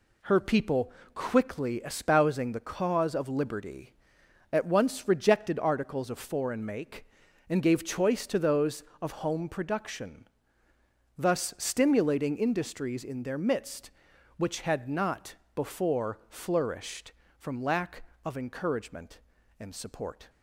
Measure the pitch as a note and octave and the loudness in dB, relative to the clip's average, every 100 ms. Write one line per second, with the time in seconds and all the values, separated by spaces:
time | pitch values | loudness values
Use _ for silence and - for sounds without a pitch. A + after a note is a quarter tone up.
0 | _ _ - G3 G3 A3 - C3+ A#2+ - | _ _ 2 2 6 2 4 0 0 -8
1 | - - - B3+ B3+ - C3 A#2+ C#3+ - | -16 -10 4 4 4 -4 -2 -2 -6 -4
2 | - D#3 D3+ C3+ B2 A2+ - - F3+ E3+ | 4 6 6 2 -4 -4 -8 -4 0 2
3 | E3 C#3+ C3+ C3 C#3+ G#2+ G2 C2+ - _ | 2 0 -2 -2 -2 -4 -6 -14 -16 _
4 | _ _ _ _ _ D#3 F3 F#3 B3+ - | _ _ _ _ _ 0 4 4 4 0
5 | - E3+ - G#3 G#3 - D#3 C#3+ C#3 C#3 | 0 4 6 4 2 0 0 0 -2 -6
6 | B2 A#2 - D3+ B2+ A2+ G#2+ G#2+ - - | -6 -8 -4 -2 -2 -4 -6 -8 -10 -16
7 | - _ _ _ - F3+ E3 E3 - - | -20 _ _ _ -2 2 4 4 2 2
8 | F#3+ B3 - G3 D#3+ D3 D3+ C#3+ - - | 2 2 0 2 4 4 2 -2 -16 -8
9 | D#3 - D#3 D#3+ E3 - F3 G#3+ G#3+ - | -8 -4 -4 -2 -4 -6 -4 -4 -6 -10
10 | G2 D2+ - _ _ _ _ _ _ _ | -10 -14 -20 _ _ _ _ _ _ _
11 | _ - F3+ F3+ - - - - C#4 C4 | _ 0 2 2 -2 -6 -4 4 6 6
12 | D3+ C#3 D3 D3 A3+ G3+ D3+ - C3+ B2 | 4 2 0 0 0 0 -2 -4 -4 -4
13 | A2 B2+ B2 C#3 G#3 B3+ - - - _ | -6 -6 -4 -2 0 0 -2 -16 -18 _
14 | _ _ _ - E3+ - E3+ D3+ B2 D3+ | _ _ _ -4 -4 -2 -2 -2 -2 -2
15 | F#3+ C#3 - - _ - C#3 - F3+ C3 | -2 -2 -10 -20 _ -6 -6 -2 0 0
16 | A2 G#2+ _ - - F3 B2 F2 - - | -2 -6 _ -12 0 0 0 -4 -10 -14
17 | - _ _ _ - B2+ C3 E3+ F3 - | -16 _ _ _ -8 -4 0 -2 -2 -12
18 | - _ D#3+ C3+ B2 - F3 B2 - E2+ | -18 _ -8 -8 -8 -4 -2 -2 -6 -14
19 | E2 - _ _ _ _ G2 - G#2 - | -14 -20 _ _ _ _ -14 -12 -14 -8
20 | G2 - - _ | -10 -10 -20 _